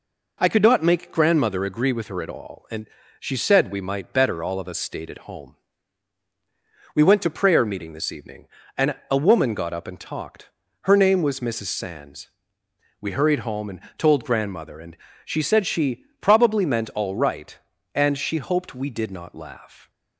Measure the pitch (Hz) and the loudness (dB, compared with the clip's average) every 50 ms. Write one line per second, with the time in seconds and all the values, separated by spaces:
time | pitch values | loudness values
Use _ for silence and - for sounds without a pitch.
0 | _ _ _ _ _ _ _ _ 185 180 - 214 180 226 247 - 156 170 175 170 | _ _ _ _ _ _ _ _ 0 2 4 6 6 6 6 6 4 2 2 2
1 | - - - 165 151 160 170 156 127 107 95 95 98 98 95 110 123 135 123 117 | -2 -6 0 2 2 4 4 4 2 2 0 -2 -4 -4 -2 -2 -2 0 0 -2
2 | 107 - 98 90 82 85 76 67 - - - - _ _ 113 110 107 _ _ _ | -6 -6 -6 -6 -6 -6 -8 -12 -12 -14 -16 -18 _ _ -10 -10 -10 _ _ _
3 | _ _ _ _ - - 135 123 - - 202 190 135 95 98 98 92 92 101 101 | _ _ _ _ -8 -6 -6 -6 2 4 4 4 4 2 -4 -6 -4 -4 -6 -6
4 | 92 _ _ 131 131 117 90 82 82 90 95 95 90 90 85 - - - - 80 | -8 _ _ 2 2 2 0 -4 -4 -4 -4 -4 -6 -6 -8 -8 -10 -8 -8 -8
5 | 80 78 76 - - - 95 80 69 65 73 _ _ _ _ _ _ _ _ _ | -8 -10 -12 -14 -14 -12 -12 -12 -14 -16 _ _ _ _ _ _ _ _ _ _
6 | _ _ _ _ _ _ _ _ _ _ _ _ _ _ _ _ - - _ 151 | _ _ _ _ _ _ _ _ _ _ _ _ _ _ _ _ -20 -4 _ 4
7 | 151 170 208 202 - 160 - - - 190 175 143 120 107 101 92 85 80 80 78 | 6 6 6 6 4 -2 -2 2 2 4 4 4 2 2 -2 -6 -6 -10 -10 -8
8 | - - 85 73 69 - 65 - - _ _ - - - _ - 135 143 - - | -8 -8 -8 -10 -12 -16 -18 -18 -20 _ _ -20 -20 -12 _ -2 -2 -2 -2 -6
9 | _ _ 139 139 147 180 233 214 151 120 107 - 87 85 85 85 - - 90 - | _ _ -2 2 4 4 4 4 2 0 0 -4 -4 -6 -6 -8 -8 -10 -12 -12
10 | - - 147 123 87 71 - - - _ _ _ _ _ _ _ _ - 196 202 | -12 -10 -10 -10 -10 -12 -16 -20 -20 _ _ _ _ _ _ _ _ 4 6 6
11 | 196 190 190 185 165 143 131 - 123 120 113 - 104 - - - 117 92 85 76 | 6 4 4 2 2 0 -2 -2 -4 -4 -4 -4 -8 -8 -8 -8 -8 -10 -10 -12
12 | 73 71 67 - - _ _ _ _ _ _ _ _ _ _ _ _ _ _ _ | -16 -16 -18 -20 -20 _ _ _ _ _ _ _ _ _ _ _ _ _ _ _
13 | - 101 92 127 147 156 151 123 101 120 107 107 107 104 92 87 - - _ - | -8 -6 -2 0 2 2 2 0 -2 -4 -4 -4 -6 -8 -10 -12 -14 -20 _ 0
14 | - 156 151 135 - - 120 110 107 101 95 85 78 78 73 78 85 85 - _ | 2 4 4 4 2 0 0 0 0 -2 -4 -8 -8 -10 -12 -14 -14 -14 -16 _
15 | - - - - _ - - 156 147 - 214 220 185 - - 175 151 135 120 _ | -20 -20 -20 -20 _ -6 -4 -4 0 2 2 2 2 0 -2 -2 -2 -2 -2 _
16 | _ _ _ _ - - 214 226 240 220 214 214 190 151 120 113 113 - - 107 | _ _ _ _ 4 4 6 6 6 4 4 0 0 2 0 0 -2 -2 -4 -4
17 | 104 95 95 107 139 131 87 76 76 - - _ _ _ _ _ _ _ _ 147 | -2 -2 0 0 0 0 -2 -4 -12 -18 -20 _ _ _ _ _ _ _ _ 0
18 | 143 147 143 135 - - 165 156 120 - 180 180 180 - - 127 135 143 113 110 | 0 2 0 -2 -4 -4 -4 -4 -2 -2 -2 -2 -2 -4 -8 -6 -6 -6 -4 -4
19 | 110 98 95 87 87 - - 78 80 71 67 - - - - - - _ _ _ | -4 -4 -6 -10 -10 -12 -12 -14 -12 -12 -14 -16 -18 -20 -20 -20 -20 _ _ _
20 | _ _ _ | _ _ _